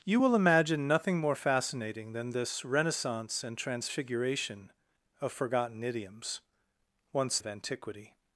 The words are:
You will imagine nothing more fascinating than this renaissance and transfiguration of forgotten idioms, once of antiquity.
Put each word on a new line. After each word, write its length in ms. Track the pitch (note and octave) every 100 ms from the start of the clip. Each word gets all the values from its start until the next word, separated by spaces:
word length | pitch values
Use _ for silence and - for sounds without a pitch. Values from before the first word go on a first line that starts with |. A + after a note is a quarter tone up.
You 160 | - A3+
will 160 | C4
imagine 540 | A#3 F3+ E3 D#3 D3+ C#3
nothing 300 | D3+ G3 F3
more 180 | D3+ C3+
fascinating 760 | D3 C3 - C3 A2 A2 A2
than 160 | A2+ A#2+
this 340 | B2 A#2+ -
renaissance 800 | C3 C#3 E3 - C3 A2+ A2 -
and 140 | B2 A2+
transfiguration 1120 | - B2 A#2 - B2+ A#2+ B2 B2+ - G2+ G2 _ _ _ _ _
of 100 | C3
forgotten 540 | - B2 B2 A#2+ A2
idioms, 560 | A#2+ A#2 G2 G#2+ - - _ _ _ _ _ _ _
once 260 | C#3 C3 -
of 100 | G#2+
antiquity. 680 | G#2 - C3 - G2+ G2+ _ _